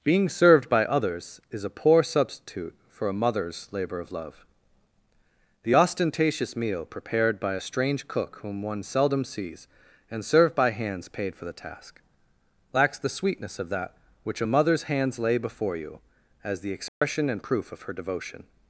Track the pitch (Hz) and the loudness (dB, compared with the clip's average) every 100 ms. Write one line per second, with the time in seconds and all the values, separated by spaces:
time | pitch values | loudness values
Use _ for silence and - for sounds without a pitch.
0 | - 185 190 - 175 156 120 117 107 143 | 4 4 2 6 8 8 8 2 4 0
1 | 104 87 - - _ 107 95 - 151 165 | 0 -4 -10 -20 _ -8 -8 0 6 6
2 | 147 151 131 - - 98 82 - _ - | 4 0 0 -4 -12 -10 -10 -12 _ -6
3 | 107 98 117 107 85 - - 98 90 90 | -4 0 0 0 -4 -10 -8 -6 -4 -6
4 | 82 87 78 - _ _ _ _ _ _ | -8 -10 -10 -16 _ _ _ _ _ _
5 | _ _ _ _ _ _ 113 135 175 - | _ _ _ _ _ _ 2 4 4 2
6 | 170 156 160 - 120 - 117 90 78 - | -2 2 0 0 -4 -2 -2 -4 -6 -12
7 | - 113 113 104 101 95 - - 131 143 | -4 0 2 0 -4 -4 -4 -2 -2 -2
8 | - 123 92 - 104 101 104 107 95 131 | -4 -4 -4 -8 -10 -6 -6 -6 -2 0
9 | 139 139 127 - 90 - - _ - _ | 2 0 -4 -6 -8 -12 -20 _ -20 _
10 | _ 113 101 156 170 - 123 110 110 95 | _ -10 4 6 6 4 2 2 -4 -4
11 | - - 98 - 87 - 80 76 - - | -8 -6 -6 -6 -12 -10 -14 -14 -18 -20
12 | _ _ _ _ _ _ _ 127 139 - | _ _ _ _ _ _ _ 2 2 0
13 | 131 - 196 - 101 - 85 95 90 _ | -6 -2 -4 -4 -8 -8 -4 -4 -6 _
14 | _ _ 110 - 110 131 151 160 - 139 | _ _ -8 -4 2 4 4 0 0 0
15 | 135 123 113 120 113 - 104 85 76 76 | 0 0 0 0 -2 -4 -4 -4 -8 -14
16 | _ _ _ _ 104 95 101 95 - _ | _ _ _ _ -6 -6 -6 -8 -10 _
17 | 147 - 147 104 - 120 - - - 92 | -2 0 -2 -4 -2 -2 -2 -12 -10 -8
18 | 87 90 - - 85 _ | -6 -6 -8 -14 -20 _